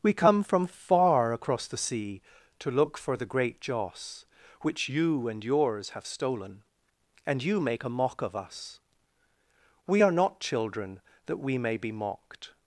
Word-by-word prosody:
We 210 Hz, -1 st, +6 dB
come 205 Hz, 0 st, +6 dB
from 185 Hz, -2 st, +2 dB
far 180 Hz, -9 st, +4 dB
across 115 Hz, -, -2 dB
the -, -, -9 dB
sea 100 Hz, -5 st, -3 dB, 0.4 s
to -, -, -4 dB
look 150 Hz, +3 st, +2 dB
for 135 Hz, -, -3 dB
the 125 Hz, -, -6 dB
Great 125 Hz, -1 st, -1 dB
Joss, -, -, -6 dB, 0.4 s
which 155 Hz, -2 st, -1 dB
you 150 Hz, -3 st, +1 dB
and 110 Hz, -2 st, -6 dB
yours 120 Hz, -6 st, +1 dB
have -, -, -11 dB
stolen, 100 Hz, -7 st, -5 dB, 0.7 s
and 135 Hz, -3 st, -1 dB
you 205 Hz, +4 st, +1 dB
make 115 Hz, -5 st, -1 dB
a 125 Hz, -, -4 dB
mock 125 Hz, +1 st, -1 dB
of -, -, -4 dB
us. -, -, -9 dB, 1.1 s
We 200 Hz, +3 st, +5 dB
are 200 Hz, -2 st, +8 dB
not 185 Hz, +2 st, +2 dB
children 105 Hz, -, -4 dB, 0.3 s
that -, -, -4 dB
we 135 Hz, -1 st, -1 dB
may 115 Hz, -2 st, -1 dB
be 115 Hz, -1 st, -6 dB
mocked. 105 Hz, -2 st, -8 dB
130 Hz, 165 wpm, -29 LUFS, 110-170 Hz, 1.1 s, are